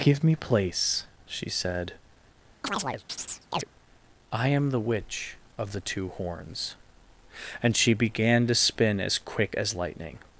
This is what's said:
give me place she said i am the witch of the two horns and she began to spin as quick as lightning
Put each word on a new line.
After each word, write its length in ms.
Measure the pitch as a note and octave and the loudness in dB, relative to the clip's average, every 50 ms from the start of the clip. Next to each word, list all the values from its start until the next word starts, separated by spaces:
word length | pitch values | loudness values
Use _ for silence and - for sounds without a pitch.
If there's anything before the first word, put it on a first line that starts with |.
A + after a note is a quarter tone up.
give 220 | - C#3+ C#3+ C#3 - | 6 6 4 6 4
me 100 | D#3+ D#3+ | 4 4
place 680 | - - - B2 G#2 G2 F2+ - - - - - - - - - _ - | 2 2 2 4 4 4 2 -2 -2 -2 -2 -2 -4 -6 -10 -20 _ -16
she 240 | - - - - - | -12 -10 -8 -8 -6
said 420 | - - - F#2 F2+ F2+ F2 F2+ - - - - - _ _ - _ _ _ - - _ - - D4+ A3+ F#3 C3 A#2 F#2+ - - - - - - - - - _ - F2+ - - _ _ _ _ - _ _ _ - _ _ _ - | -6 -2 -2 -2 -2 -2 -4 -6 -8 -16 -20 -20 -20 _ _ -20 _ _ _ -20 -14 _ -8 -6 -6 -4 -4 -6 -8 -8 -10 -12 -12 -12 -10 -12 -12 -14 -10 _ -6 -6 -6 -6 _ _ _ _ -20 _ _ _ -20 _ _ _ -4
i 160 | A2+ A#2+ C#3 | 0 2 2
am 220 | C#3+ C#3 C#3+ C#3 | 2 2 2 2
the 80 | C3 A#2+ | 0 0
witch 580 | G#2+ A#2 A#2 G2+ - - - - - - - - - - - | 0 0 0 -2 -2 -6 -10 -8 -8 -10 -14 -16 -20 -18 -8
of 140 | - G#2+ G2 | -8 -8 -6
the 80 | G2+ G2 | -6 -6
two 300 | - - - G2 F#2+ F2+ | -6 -4 -4 -4 -4 -6
horns 680 | - - F#2+ F2 E2+ E2+ E2+ D#2+ - - - - - - - - - - - - - - - - - - - - - - - | -6 -6 -6 -6 -6 -8 -12 -12 -10 -10 -10 -10 -12 -16 -20 -20 -20 -20 -20 -20 -20 -20 -20 -20 -18 -16 -14 -14 -8 0 2
and 140 | A#2+ A2 | 2 4
she 160 | - - A#2+ A2+ | 6 6 4 6
began 520 | G#2+ A#2 A2 - - A2 A#2 A#2+ A#2+ A#2+ | 4 2 0 2 2 4 6 6 6 6
to 80 | A#2 A#2+ | 4 4
spin 440 | - - - - - A#2 G#2+ G#2 G2 | 2 2 0 2 2 2 2 4 0
as 200 | F#2+ G2 - - | 0 -2 -2 -4
quick 360 | - - - - G#2+ - - | -4 -4 0 0 0 0 0
as 220 | - G#2+ G#2 - | -2 -2 -2 -2
lightning 460 | F2+ F2 E2+ - - E2 D2+ C2 - - - _ | -4 -4 -4 -6 -10 -12 -12 -12 -16 -20 -20 _